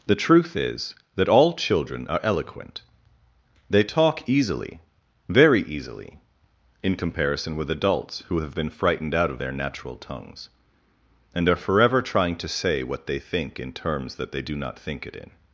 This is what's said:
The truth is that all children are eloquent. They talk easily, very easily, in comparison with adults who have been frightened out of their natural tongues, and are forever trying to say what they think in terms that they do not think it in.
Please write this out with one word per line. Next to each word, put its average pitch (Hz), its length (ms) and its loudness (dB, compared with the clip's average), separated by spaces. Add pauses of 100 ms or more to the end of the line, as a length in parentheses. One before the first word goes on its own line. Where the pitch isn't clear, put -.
The 101 80 4
truth 165 400 4
is 62 400 -6 (200)
that 95 140 2
all 143 240 6
children 65 540 -2
are 82 160 -2
eloquent. - 580 -4 (880)
They 104 140 4
talk 160 440 2
easily, 95 520 -2 (480)
very 120 360 6
easily, 60 580 -12 (600)
in 95 140 0
comparison 78 640 -2
with 76 120 -4
adults 78 580 -2
who 85 120 -2
have 76 160 -8
been 78 140 -2
frightened 80 440 0
out 82 160 2
of 64 120 -8
their 65 140 -6
natural 67 440 -8
tongues, - 520 -14 (840)
and 87 140 2
are 87 80 4
forever 113 460 4
trying 87 340 0
to 87 120 -8
say 76 340 -2
what 67 240 -6
they 69 120 -2
think 76 400 -6
in 64 140 -10
terms 67 440 -6
that 64 180 -10
they 67 80 -6
do 73 160 -8
not 67 200 -8
think 73 300 -10
it - 80 -16
in. 50 160 -16 (240)